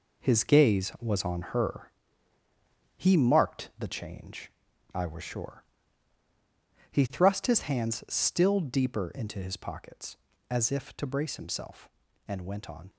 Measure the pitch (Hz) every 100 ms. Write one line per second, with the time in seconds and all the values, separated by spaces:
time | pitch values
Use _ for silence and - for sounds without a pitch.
0 | _ _ - 113 - 147 135 98 95 -
1 | 117 104 90 87 - 123 107 - - _
2 | _ _ _ _ _ _ _ _ _ _
3 | 185 185 123 147 110 - - - 101 -
4 | 82 87 92 - - _ _ _ _ 92
5 | 87 78 - 107 - - _ _ _ _
6 | _ _ _ _ _ _ _ _ _ -
7 | 131 - 185 196 - 233 - 131 113 107
8 | - - - - 190 202 147 135 127 110
9 | 90 - 107 104 92 - - 78 - -
10 | - - _ _ _ 123 117 139 - -
11 | 131 139 151 - - - - - - _
12 | _ _ - 98 90 101 - 80 90